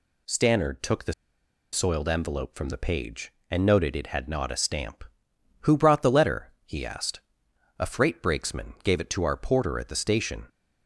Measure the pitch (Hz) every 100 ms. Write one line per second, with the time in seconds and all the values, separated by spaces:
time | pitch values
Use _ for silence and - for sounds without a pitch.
0 | _ _ - - 120 113 71 67 - 110
1 | - - _ _ _ _ _ - 92 78
2 | 76 82 78 71 67 - 69 - - 82
3 | 57 55 - _ _ 87 98 104 76 71
4 | - 69 71 76 67 60 - 76 62 -
5 | - _ _ _ _ _ - 151 156 147
6 | 131 135 135 57 - _ _ 78 60 -
7 | - - _ _ _ _ _ _ 90 -
8 | 127 - 90 73 - - - - - 90
9 | - - 82 69 - 131 82 62 58 -
10 | - 107 - 55 55 _ _ _